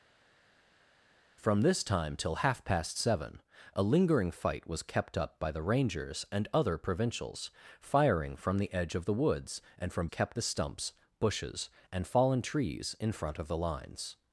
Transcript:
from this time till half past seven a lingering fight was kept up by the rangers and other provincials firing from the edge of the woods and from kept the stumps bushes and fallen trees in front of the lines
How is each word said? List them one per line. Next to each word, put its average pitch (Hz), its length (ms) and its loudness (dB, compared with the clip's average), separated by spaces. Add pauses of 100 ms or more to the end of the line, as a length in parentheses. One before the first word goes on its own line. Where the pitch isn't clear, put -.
(1400)
from 104 220 4
this 185 240 2
time 78 320 0
till - 260 -2
half 131 220 0
past 85 340 0
seven 73 460 0 (320)
a 98 80 2
lingering 135 480 4
fight - 340 -2
was 82 160 -4
kept - 340 -4
up 80 220 -2
by 78 140 -2
the 78 100 -4
rangers 90 720 0
and 101 200 0
other 107 280 2
provincials - 720 -4 (280)
firing 87 560 2
from 98 220 0
the 101 160 0
edge 87 220 -2
of 85 100 -2
the 107 140 0
woods 85 420 0 (160)
and 92 160 -4
from 85 140 0
kept - 340 -2
the 127 140 -2
stumps - 440 -4 (260)
bushes - 500 -2 (220)
and 92 160 -2
fallen 131 340 4
trees 107 600 -4
in 110 100 0
front 76 260 -4
of 78 120 -6
the 82 80 0
lines 78 580 -6 (180)